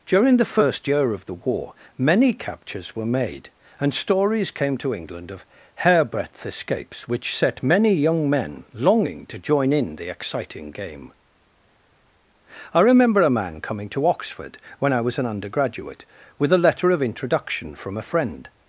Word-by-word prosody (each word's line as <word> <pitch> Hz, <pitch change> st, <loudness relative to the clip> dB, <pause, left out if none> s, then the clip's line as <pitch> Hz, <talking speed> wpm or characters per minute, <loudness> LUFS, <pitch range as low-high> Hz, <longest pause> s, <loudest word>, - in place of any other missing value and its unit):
During 245 Hz, +7 st, +5 dB
the 235 Hz, -, +2 dB
first 215 Hz, -8 st, +1 dB
year 140 Hz, -4 st, +2 dB
of 95 Hz, -3 st, -8 dB
the 95 Hz, -, -8 dB
war 85 Hz, -, -5 dB, 0.2 s
many 200 Hz, -, +4 dB
captures 95 Hz, -, -10 dB
were 110 Hz, 0 st, -5 dB
made, 115 Hz, -, -3 dB, 0.3 s
and 140 Hz, -1 st, 0 dB
stories 200 Hz, +7 st, +1 dB
came 140 Hz, -2 st, -2 dB
to 135 Hz, +1 st, -3 dB
England 85 Hz, +2 st, -11 dB
of 95 Hz, -2 st, -14 dB, 0.3 s
hairbreadth -, -, +1 dB
escapes -, -, -7 dB
which 120 Hz, +1 st, -2 dB
set -, -, 0 dB
many 195 Hz, +10 st, +4 dB
young 160 Hz, -2 st, +1 dB
men 75 Hz, -, -2 dB
longing -, -, +1 dB
to -, -, -11 dB
join 140 Hz, -2 st, +1 dB
in 125 Hz, -, -1 dB
the -, -, -9 dB
exciting 75 Hz, -1 st, -7 dB
game. -, -, -12 dB, 1.6 s
I 170 Hz, -, +5 dB
remember 235 Hz, -2 st, +6 dB
a 125 Hz, -, +4 dB
man 90 Hz, -7 st, -5 dB
coming 105 Hz, -1 st, -7 dB
to -, -, -1 dB
Oxford -, -, -3 dB, 0.2 s
when 140 Hz, 0 st, +2 dB
I 125 Hz, -, +1 dB
was 120 Hz, +2 st, -2 dB
an 130 Hz, -, 0 dB
undergraduate 105 Hz, -3 st, -4 dB, 0.3 s
with 145 Hz, +5 st, +2 dB
a 180 Hz, -1 st, +5 dB
letter 180 Hz, +2 st, +4 dB
of 175 Hz, -6 st, +1 dB
introduction 115 Hz, -4 st, -3 dB
from -, -, -9 dB
a -, -, -9 dB
friend. 65 Hz, -, -3 dB
140 Hz, 165 wpm, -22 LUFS, -, 1.6 s, remember